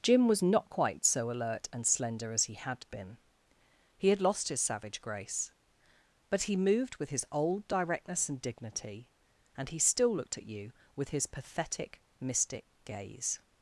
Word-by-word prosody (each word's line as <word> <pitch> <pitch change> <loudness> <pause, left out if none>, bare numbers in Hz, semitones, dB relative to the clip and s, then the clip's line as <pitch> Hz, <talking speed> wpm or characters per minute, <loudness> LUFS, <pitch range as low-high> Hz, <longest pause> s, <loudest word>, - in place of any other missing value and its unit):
Jim 245 +1 +7
was 215 -3 +4
not 185 +5 +4
quite - - -1
so 115 +1 +5
alert 115 -2 -4
and 120 -2 -7
slender 115 -2 +2
as 115 -1 +5
he 110 - -13
had 125 +4 -8
been. 100 +3 -13 0.8
He 195 - +1
had 200 -1 +5
lost 190 +2 +2
his 145 -6 0
savage 105 -1 -2
grace. 105 -4 -4 0.8
But 200 -1 +1
he 205 -2 -1
moved 205 +7 +2
with 150 -1 -6
his 130 -4 -1
old 170 +8 -1
directness 180 -2 0
and 140 -2 -6
dignity, 115 -2 -8 0.5
and 135 - -6
he 165 -1 -8
still 240 +7 +6
looked 180 - -4
at - - -15
you 105 +1 -11 0.2
with 140 0 -5
his 145 -2 +1
pathetic, 135 - -7 0.2
mystic 130 -2 0 0.2
gaze. - - -4
135 Hz, 165 wpm, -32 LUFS, 115-190 Hz, 0.8 s, Jim